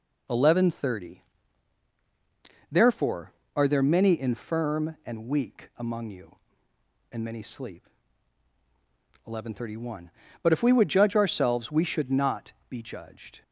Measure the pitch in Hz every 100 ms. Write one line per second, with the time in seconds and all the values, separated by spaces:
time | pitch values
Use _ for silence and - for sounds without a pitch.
0 | _ _ _ 120 143 175 185 - 131 110
1 | 87 90 _ _ _ _ _ _ _ _
2 | _ _ _ _ - _ _ 156 240 -
3 | 135 90 80 _ _ - 143 139 135 170
4 | 196 156 127 117 - 165 151 151 156 156
5 | - 110 113 147 110 - - - 117 117
6 | 113 92 80 _ _ _ _ _ _ _
7 | _ 117 113 113 104 - 123 87 _ _
8 | _ _ _ _ _ _ _ _ _ _
9 | _ _ - 113 110 107 117 110 120 98
10 | 87 _ - - - 160 240 254 185 185
11 | 208 214 196 - 127 120 117 151 170 -
12 | 131 135 139 110 - _ _ 123 113 98
13 | 85 87 - - _